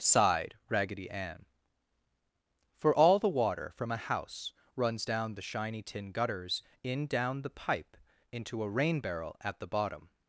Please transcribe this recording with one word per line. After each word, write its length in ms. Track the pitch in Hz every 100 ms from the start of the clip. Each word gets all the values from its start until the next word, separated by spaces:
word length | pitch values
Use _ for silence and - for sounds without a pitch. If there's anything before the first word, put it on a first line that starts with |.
sighed 540 | - 123 101 85 82 - _
Raggedy 400 | 107 98 98 90
Ann. 360 | 98 90 82 - _ _ _ _ _ _ _ _ _ _ _ _
"For 180 | _ 156
all 240 | 143 165 196
the 100 | 208
water 420 | 139 110 90 78
from 160 | - 117
a 60 | 117
house 560 | - 110 - - - _ _
runs 300 | - 120 113
down 300 | - 113 110
the 80 | 101
shiny 400 | - 110 110 110
tin 300 | - 107 98
gutters 500 | 95 117 98 90 - _ _
in 240 | - 131 147
down 340 | 127 127 135
the 80 | 135
pipe 480 | - - 104 - - - _ _
into 320 | 120 110 113
a 60 | 107
rain 300 | 107 156 160
barrel 360 | 107 85 80 -
at 180 | 104 -
the 80 | 90
bottom!" 420 | 107 101 78 87 _